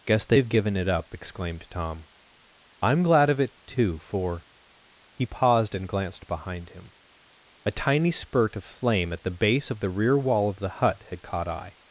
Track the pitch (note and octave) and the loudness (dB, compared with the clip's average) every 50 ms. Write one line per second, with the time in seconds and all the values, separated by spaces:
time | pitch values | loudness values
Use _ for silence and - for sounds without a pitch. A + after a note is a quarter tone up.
0 | _ - A2 G#2+ - - D3+ C#3 B2 A2+ A2+ A2+ G2+ G#2 G2 F#2+ F2+ F#2+ F2+ E2 | _ 2 0 0 2 4 4 4 4 4 0 2 2 2 0 0 0 0 0 0
1 | - _ - - - - - - F2+ E2+ E2 D#2+ - - - F#2 E2 E2 D#2+ D#2+ | -2 _ -14 -12 -12 -12 -8 -6 -6 -6 -6 -8 -12 -10 -6 -6 -4 -4 -6 -8
2 | D#2+ _ _ - - _ _ _ - - _ _ _ - _ _ G2+ G#2 C3+ E3+ | -12 _ _ -20 -20 _ _ _ -20 -20 _ _ _ -20 _ _ 0 2 2 2
3 | F3+ E3+ E3+ D3 D3 C#3+ C#3+ C3 C3+ B2 _ - _ - - B2+ A#2 F#2+ E2+ D#2+ | 4 4 6 6 6 4 4 2 0 -2 _ -16 _ -6 0 2 2 2 0 -4
4 | - - - G2 F#2 F2+ E2+ E2+ - _ _ _ _ _ - - - _ _ - | -8 -6 -4 -2 -2 -2 -4 -6 -8 _ _ _ _ _ -20 -20 -20 _ _ -20
5 | - - - - C3 - - - C3 B2 A#2+ A2+ A2+ G#2 - F#2+ F#2 F#2 - G2 | -20 -20 -6 -6 -6 -6 -2 2 4 4 4 4 2 0 -4 -6 -6 -4 -2 -4
6 | G2 F2 - - - - G2 E2+ - F#2+ F2+ F2 E2+ - - F2+ F2+ - _ - | -4 -4 -8 -12 -8 -8 -8 -6 -6 -8 -8 -8 -10 -12 -16 -20 -20 -20 _ -20
7 | _ _ _ _ _ _ - _ _ - - _ _ A2 - - - C#3+ C#3 D3+ | _ _ _ _ _ _ -20 _ _ -20 -20 _ _ -4 -4 -2 0 0 2 2
8 | E3 F3 D#3+ - - - - B2+ A2+ G#2+ - G#2 - - - - - A#2+ A2 F#2+ | 2 0 0 -2 -8 -2 2 2 2 2 0 -8 -12 -12 -12 -2 0 2 2 2
9 | F2 E2+ E2+ - - F#2 F2+ - A2 G#2 A#2+ C#3 - - - G#2+ A2 F#2+ F2+ G2 | 2 0 -4 -4 -4 -6 -2 2 2 2 2 2 0 -4 -4 -2 -2 -2 0 0
10 | A2 A#2+ C3+ C#3+ C3 C3 A#2+ G#2+ G#2 G#2 G2 - G2 F#2 - - B2+ G#2+ - - | 2 2 2 2 2 2 2 2 2 0 -2 -4 -6 -8 -2 0 0 0 0 -2
11 | - - F#2 F2 - - - E2+ F2 E2+ E2 D#2 - F2 - _ - - | -10 -12 -12 -12 -10 -6 -6 -4 -4 -4 -6 -8 -10 -14 -18 _ -20 -20